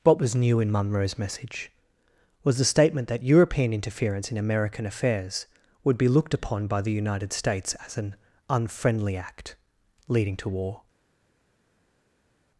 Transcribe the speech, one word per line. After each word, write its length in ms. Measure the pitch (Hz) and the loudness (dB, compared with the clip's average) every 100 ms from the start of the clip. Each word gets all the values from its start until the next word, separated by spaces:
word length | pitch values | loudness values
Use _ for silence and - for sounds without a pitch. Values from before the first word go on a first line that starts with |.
What 160 | 165 156 | 6 6
was 140 | 127 | 4
new 260 | 123 120 117 | 2 2 2
in 120 | 107 | 2
Monroe's 480 | 104 101 101 98 - | 0 0 -2 -2 -4
message 520 | 101 - - - - _ _ _ _ _ _ _ | -8 -8 -12 -12 -14 _ _ _ _ _ _ _
was 140 | 147 127 | 0 2
the 80 | |
statement 420 | 127 - 160 156 120 | 2 6 4 2 -6
that 160 | 120 | -4
European 520 | 127 160 175 - 123 | 4 6 6 2 0
interference 580 | 107 104 - 110 101 101 | -2 -6 -2 -2 -2 -4
in 60 | 110 | -4
American 500 | 104 110 104 - 104 | 0 0 -2 -4 -8
affairs 600 | - 131 104 92 - - _ _ _ | -2 -2 0 -4 -10 -12 _ _ _
would 140 | 139 120 | -2 2
be 100 | 127 | 4
looked 260 | 139 - | 4 2
upon 360 | - - 104 104 | -6 -2 -4 -2
by 120 | 104 | -2
the 120 | 104 | 0
United 400 | 104 104 101 98 | -2 -2 -4 -4
States 420 | - - 98 - - | -4 -2 -4 -6 -10
as 120 | - - | -10 -8
an 180 | 101 98 _ _ - | -8 -10 _ _ -2
"unfriendly 680 | 127 113 - 127 113 104 92 | -2 -2 0 0 2 -2 -4
act," 400 | 87 - - - _ _ _ _ - | -8 -16 -20 -20 _ _ _ _ -2
leading 300 | 120 101 95 | 0 0 -4
to 120 | 104 | -6
war. 340 | 95 95 107 _ _ _ _ _ _ _ _ _ _ _ _ _ _ _ _ _ | -4 -6 -8 _ _ _ _ _ _ _ _ _ _ _ _ _ _ _ _ _